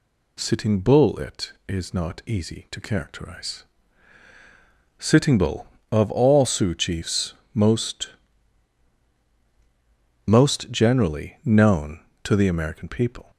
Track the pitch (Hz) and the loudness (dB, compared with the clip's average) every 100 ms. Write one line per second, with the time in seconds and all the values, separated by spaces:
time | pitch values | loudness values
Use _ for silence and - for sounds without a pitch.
0 | _ _ _ - - 113 110 101 95 147 | _ _ _ -12 -6 -4 -2 0 4 4
1 | 113 76 71 - - - - 95 87 95 | 4 0 -12 -12 -18 -16 -8 -8 -6 -6
2 | 82 - - 107 80 80 _ - - 101 | -6 -10 -8 -6 -6 -14 _ -16 -6 -6
3 | 71 - 85 87 - - _ _ _ _ | -6 -14 -16 -12 -12 -14 _ _ _ _
4 | _ _ - - - _ _ _ _ _ | _ _ -20 -20 -20 _ _ _ _ _
5 | - 156 156 117 78 - - _ _ 110 | 2 2 4 2 2 -4 -14 _ _ 0
6 | 107 - 127 143 123 - 98 82 - 82 | 0 2 4 4 2 0 -2 -2 -4 -6
7 | - - - - _ - 104 113 - - | -6 -6 -8 -12 _ 0 2 2 -4 -10
8 | - _ _ _ _ _ _ _ _ _ | -14 _ _ _ _ _ _ _ _ _
9 | _ _ _ _ _ _ _ _ _ _ | _ _ _ _ _ _ _ _ _ _
10 | _ _ - 110 143 - - 120 113 131 | _ _ 2 4 4 0 -8 0 2 4
11 | 92 73 - _ 131 107 107 87 73 78 | 0 -2 -12 _ 2 6 6 4 -4 -14
12 | _ _ - 101 98 85 78 76 82 - | _ _ -2 2 2 0 -4 -8 -14 -4
13 | 120 - - | -4 -6 -20